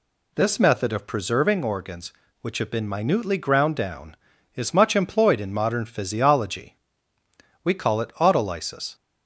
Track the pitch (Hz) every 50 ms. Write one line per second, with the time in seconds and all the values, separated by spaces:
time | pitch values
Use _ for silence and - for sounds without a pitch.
0 | _ _ _ _ _ _ _ - 180 208 - - 208 160 127 - - 110 110 101
1 | - - - 107 92 - 117 127 151 190 208 190 143 113 101 95 - - 87 85
2 | - - _ _ _ _ _ _ - 117 - - 113 101 - 113 107 104 98 104
3 | 107 120 175 233 233 185 196 180 147 139 139 139 147 160 156 - 104 92 80 67
4 | 73 80 78 _ _ _ _ _ _ _ _ - 120 - - 180 214 214 - 208
5 | 180 190 - 220 226 208 147 107 104 98 101 107 107 113 117 120 113 113 - -
6 | 101 90 107 110 127 143 147 135 107 95 - 90 - - _ _ _ _ _ _
7 | _ _ _ _ _ _ _ _ _ _ _ _ _ 170 - - - 120 107 110
8 | 113 - _ - 156 185 185 143 107 95 87 82 - - - - - - - _
9 | _ _ _ _ _